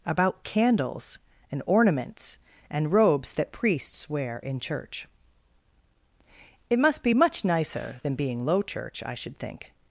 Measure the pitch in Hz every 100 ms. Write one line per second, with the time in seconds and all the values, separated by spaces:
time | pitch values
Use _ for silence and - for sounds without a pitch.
0 | - 156 185 - - 214 240 226 127 -
1 | - - _ _ _ 143 - 202 226 139
2 | 123 - - - _ _ _ 147 151 196
3 | 214 143 139 - - - 233 156 - -
4 | - 151 127 117 135 131 - 143 - -
5 | - _ _ _ _ _ _ _ _ _
6 | _ _ _ - - _ _ 240 302 285
7 | 240 233 330 - 190 165 156 117 117 123
8 | 147 135 139 120 127 190 202 - 117 -
9 | - 123 - 139 - 101 - _ _